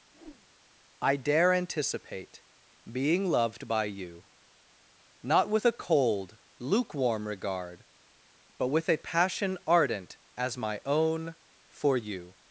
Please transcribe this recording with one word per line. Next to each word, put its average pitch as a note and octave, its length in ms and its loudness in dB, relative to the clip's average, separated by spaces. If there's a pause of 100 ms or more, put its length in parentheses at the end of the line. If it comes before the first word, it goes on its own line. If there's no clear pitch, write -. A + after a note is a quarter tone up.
(1000)
I C#3 140 2
dare D3+ 380 2
anticipate C#3 880 -4 (500)
being D#3+ 380 0
loved A#2 400 0
by A2 160 0
you, F2+ 400 -8 (1000)
not E3 260 2
with G#3+ 160 2
a F#3+ 80 6
cold, A#2 680 2 (180)
lukewarm B2+ 720 0
regard, F#2+ 580 -4 (720)
but B2+ 120 0
with D3+ 200 0
a D#3+ 80 4
passion F#3 680 -2
ardent A#2+ 500 2 (220)
as B2+ 180 -4
my G#2+ 300 -4
own D#3+ 480 0 (320)
for C3+ 320 0
you. F#2 380 -8 (140)